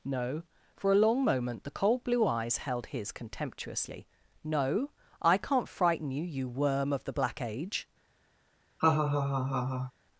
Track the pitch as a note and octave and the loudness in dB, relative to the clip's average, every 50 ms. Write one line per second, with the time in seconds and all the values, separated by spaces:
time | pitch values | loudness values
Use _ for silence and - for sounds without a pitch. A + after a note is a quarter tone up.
0 | _ C#3 C3+ B2+ B2 B2 C#3 D#3+ E3+ _ _ _ _ _ _ - - G3 G3 G3+ | _ -2 -2 -2 -2 -2 -4 -6 -8 _ _ _ _ _ _ -2 2 4 6 6
1 | G#3 A3 A#3 C4 C4+ G#3+ C#3 B2+ A#2+ B2 A#2+ - _ - _ - G3 G#3 A#3+ B3 | 6 6 4 4 2 2 2 2 0 -2 -4 -6 _ -10 _ 0 2 2 2 2
2 | _ B3 A#3+ A#3+ A3+ D#3 A#2 A#2 A2+ A#2+ - - - C#3+ B2+ B2 A#2 - - B2 | _ -2 2 2 2 2 2 0 -2 -2 -4 -4 -2 -2 -4 -4 -4 -4 -6 -6
3 | G2+ - - - A#2+ A2 - - D3+ C3+ - - - A#2 G#2+ - - - - - | -6 -6 -8 -10 -10 -10 -6 -6 -6 -6 -6 -10 -12 -8 -6 -8 -8 -8 -10 -12
4 | - _ _ _ _ _ _ _ - D#3 D#3 D3 C3+ C3+ D#3 A3 C#4 D4 _ _ | -14 _ _ _ _ _ _ _ -6 -2 0 0 0 2 0 0 -2 -2 _ _
5 | _ _ - _ - E3 F3+ G3+ - - C#4 B3+ F#3+ - - - F#3 F3 E3+ - | _ _ -14 _ 4 4 4 4 2 0 0 0 0 -2 -2 2 2 2 2 0
6 | D#3+ C#3 C3 C#3+ E3+ F3+ D3+ C3+ C3 B2+ A#2+ C3 C#3+ C#3+ C#3 C#3 C#3 C#3+ C#3+ C3 | -2 -4 -2 -2 -4 -4 -2 -4 -4 -2 0 0 2 2 2 2 2 0 0 -2
7 | _ - B2 C#3+ C3 A#2+ - - C3 A2+ G#2+ A#2+ D#3+ G3+ - - - _ _ _ | _ -4 -2 -2 -2 -2 -2 -4 -6 -4 -4 -6 -6 -4 -6 -6 -8 _ _ _
8 | _ _ _ _ _ _ _ _ _ _ _ _ _ _ _ _ - D#3+ C#3 D3+ | _ _ _ _ _ _ _ _ _ _ _ _ _ _ _ _ 2 4 4 4
9 | D3+ C#3 C#3+ C#3+ C#3 C#3 C#3 C3+ C3 C3+ C3+ B2+ B2 C3 C3 B2+ C3 - _ _ | 2 2 0 0 0 0 0 0 -2 0 -2 -2 -2 -2 -2 -4 -6 -6 _ _
10 | _ _ _ | _ _ _